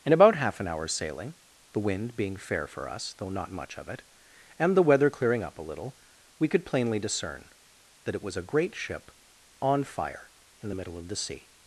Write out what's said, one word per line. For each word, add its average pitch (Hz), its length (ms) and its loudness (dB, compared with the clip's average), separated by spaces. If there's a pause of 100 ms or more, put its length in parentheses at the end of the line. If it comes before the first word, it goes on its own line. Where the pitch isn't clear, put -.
In 143 80 6
about 196 220 10
half 131 240 -2
an 98 80 -4
hour's 80 260 -4
sailing, 82 420 -6 (380)
the 117 60 0
wind 104 360 -2
being 98 200 -2
fair 87 300 -4
for 67 240 -10
us, - 280 -10
though 95 120 -6
not 92 220 -6
much 85 260 -10
of 76 100 -12
it, 104 160 -12 (540)
and 180 180 4
the 185 80 8
weather 143 260 8
clearing 120 340 0
up 78 160 -10
a 82 40 -10
little, 78 320 -8 (440)
we 160 80 2
could 175 180 2
plainly 117 340 0
discern 87 460 -6 (580)
that 104 100 -4
it 98 80 -6
was 98 140 -6
a 92 60 -4
great 156 320 0
ship - 380 -10 (480)
on 139 240 2
fire - 460 -8 (320)
in 104 80 -8
the 98 40 -6
middle 90 260 -8
of 85 100 -12
the 104 80 -6
sea. - 340 -10 (160)